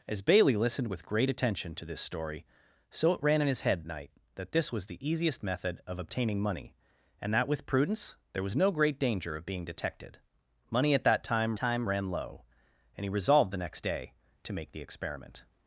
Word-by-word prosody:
As 105 -3 -4
Bailey 140 - +7
listened 120 +3 +2
with 90 -5 -7
great 115 +5 +2
attention 115 - -1
to - - -6
this - - -6
story, 80 -3 -6 0.4
so 165 +3 +3
it - - -8
ran 150 +1 +5
in 145 - +2
his 135 -2 +1
head 85 - +1
night 75 -4 -9 0.2
that 95 -1 -9
this 165 -4 +2
was 105 -5 -3
the 135 +7 -7
easiest 160 -7 0
method 90 -2 -4
of 90 0 -7
obtaining 105 +3 -2
money, 100 -4 -3 0.5
and 105 +1 -3
that 125 +3 +3
with 150 0 -2
prudence 195 +11 +1 0.2
there 95 - -3
was 100 +4 -4
no 195 +6 +5
great 150 -4 +2
danger 95 - -1
of 80 - -9
being 90 -3 -5
detected. 85 - -6 0.5
Money 135 +5 +3
at 135 - +3
that - - +5
time 110 -2 +1
time 120 0 0
ran 100 -1 -1
low, 90 - -6 0.5
and 100 - -6
he - - -2
resolved 105 +4 +5
the 100 - -4
next 90 -2 -5
day - - -4 0.3
to - - -5
make - - -7
the - - -10
experiment. - - -7
110 Hz, 205 wpm, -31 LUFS, 95-135 Hz, 0.5 s, Bailey